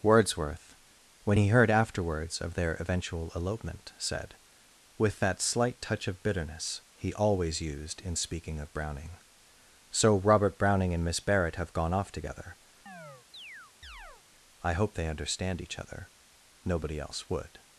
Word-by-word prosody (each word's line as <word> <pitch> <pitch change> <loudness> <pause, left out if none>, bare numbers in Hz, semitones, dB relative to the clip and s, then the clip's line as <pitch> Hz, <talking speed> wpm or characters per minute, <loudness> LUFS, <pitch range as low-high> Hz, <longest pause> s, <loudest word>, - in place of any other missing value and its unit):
Wordsworth 100 -8 +4 0.5
when 105 0 +4
he 105 -1 +6
heard 115 +1 +8
afterwards 90 -7 +1
of 85 - -6
their 85 -3 0
eventual 85 -1 -3
elopement 95 +7 -6
said - - -4 0.6
with 110 -2 +2
that 90 -2 +1
slight 120 +1 +2
touch 110 -1 -3
of 95 -2 -6
bitterness 85 -6 -3 0.2
he 95 - -5
always 95 -6 +2
used 75 +2 -7
in 90 -3 -6
speaking 80 -2 -3
of 75 +3 -11
Browning, 75 +3 -8 0.7
"So 110 -2 +7
Robert 100 -1 +5
Browning 95 -3 +3
and 85 0 -1
Miss 85 0 0
Barrett 95 -5 +2
have 85 -3 -6
gone 80 0 0
off 100 +1 -1
together. - - -10 2.1
I 85 0 0
hope 105 +4 0
they 80 -2 -3
understand 85 +3 -3
each 90 - -8
other - - -13 0.5
nobody 80 -4 -3
else 70 - -8
would." - - -6
90 Hz, 140 wpm, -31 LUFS, 80-100 Hz, 2.1 s, heard